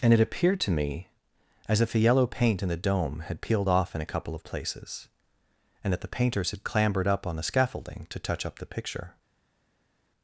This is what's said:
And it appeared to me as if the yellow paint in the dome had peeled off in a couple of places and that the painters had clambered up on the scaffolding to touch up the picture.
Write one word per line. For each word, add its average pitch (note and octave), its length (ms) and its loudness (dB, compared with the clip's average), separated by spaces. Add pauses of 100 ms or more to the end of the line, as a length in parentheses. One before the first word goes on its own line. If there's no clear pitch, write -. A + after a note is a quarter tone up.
And A#2 120 8
it A2+ 80 8
appeared F#3 400 2
to G2+ 100 0
me D2+ 380 -2 (580)
as G#2 120 2
if A2+ 140 2
the A2+ 60 2
yellow B2 260 6
paint A#2 380 0
in F#2 60 0
the E2+ 80 0
dome E2+ 500 0
had E2+ 140 -6
peeled G2+ 280 0
off F2+ 260 2
in D#2 80 -4
a D#2 40 -4
couple E2 280 -6
of D#2+ 100 -10
places - 640 -10 (760)
and G2 100 0
that - 80 -2
the - 60 -8
painters A#2+ 440 0
had G2 120 -10
clambered G2 440 0
up G2 200 0
on E2+ 80 -4
the D#2+ 80 -4
scaffolding E2+ 640 -2
to - 100 -8
touch - 260 -4
up - 140 -8
the F2+ 60 -8
picture. - 500 -10 (1080)